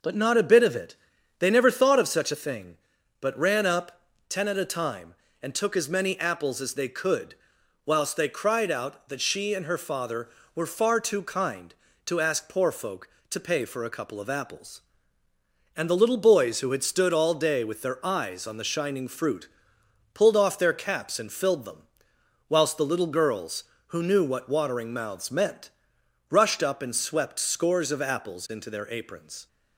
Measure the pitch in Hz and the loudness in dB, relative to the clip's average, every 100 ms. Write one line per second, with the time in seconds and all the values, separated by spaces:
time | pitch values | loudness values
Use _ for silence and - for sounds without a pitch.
0 | 160 208 220 233 151 233 226 120 85 - | -4 0 4 4 8 8 8 0 -10 -20
1 | _ _ _ _ 180 233 254 - 262 269 | _ _ _ _ 4 6 6 6 4 6
2 | 180 165 143 147 147 117 92 82 _ _ | 4 0 -2 -6 -6 -8 -12 -20 _ _
3 | _ _ 135 131 175 214 196 175 175 - | _ _ -6 0 0 2 2 0 -4 -20
4 | _ _ _ 185 202 196 185 170 156 101 | _ _ _ -4 -2 -2 -4 -4 -4 -6
5 | 82 - _ _ 135 - 202 190 139 185 | -16 -20 _ _ -10 -4 -2 -2 -2 -2
6 | 190 175 170 170 147 123 127 143 131 - | -2 -2 -4 -2 -4 -4 -6 -6 -6 -4
7 | 190 139 - - _ _ _ _ - 151 | -2 -2 -4 -20 _ _ _ _ -2 0
8 | 143 - 147 - 208 226 202 135 131 - | 0 -2 -4 0 0 0 0 -2 -4 -10
9 | _ 135 - 202 202 202 156 175 - 139 | _ -6 -2 -2 -2 -4 -4 -6 -4 -6
10 | 120 117 117 - _ - 160 - 220 226 | -4 -6 -8 -18 _ -6 -6 0 2 2
11 | 220 202 - 185 180 95 87 - _ _ | 0 -4 -4 -4 -4 -6 -16 -20 _ _
12 | - 170 160 151 - 190 175 - 110 92 | -4 0 0 -2 -4 0 0 0 -10 -10
13 | - _ _ 170 165 165 110 131 117 - | -16 _ _ -8 -2 -2 -2 -6 -8 -8
14 | 107 104 101 139 - - - - _ _ | -8 -8 -4 -4 -6 -14 -18 -20 _ _
15 | _ _ _ _ _ _ _ - 165 180 | _ _ _ _ _ _ _ -6 0 4
16 | 233 247 214 190 123 110 131 135 - - | 4 6 8 8 6 0 -2 -2 -2 2
17 | 180 165 160 160 156 139 110 107 131 131 | 2 4 2 2 2 2 -2 -4 -6 -4
18 | 185 185 107 90 110 110 - 156 143 135 | -4 -4 -4 -8 -10 -8 -4 -4 -4 -6
19 | 127 - 160 95 - _ _ _ _ _ | -8 -2 -2 -2 -8 _ _ _ _ _
20 | _ - 220 208 196 - 175 160 - 190 | _ 6 6 8 2 2 0 2 -4 -6
21 | - - 110 - 190 165 101 80 _ _ | -6 -8 -8 -2 0 0 -6 -16 _ _
22 | _ _ _ _ _ 156 151 - 147 175 | _ _ _ _ _ 2 2 0 -2 0
23 | 170 151 151 104 80 - - _ _ 170 | 0 2 0 0 -6 -12 -12 _ _ -6
24 | 170 202 147 127 - 147 147 123 113 120 | 2 2 2 -2 -2 -2 0 -4 -6 -6
25 | 110 95 - 151 202 - - _ _ _ | -8 -8 -6 -2 -2 -4 -20 _ _ _
26 | _ _ _ 175 214 - 147 139 131 117 | _ _ _ 2 4 2 -2 -2 -4 -4
27 | - 151 135 - - - 170 180 139 139 | -2 -2 -2 -4 -4 0 0 0 0 -2
28 | 135 127 104 90 - 110 117 104 - 117 | -2 -4 -6 -12 -10 -10 -8 -8 -6 -8
29 | - 85 78 - - _ _ | -10 -16 -16 -18 -18 _ _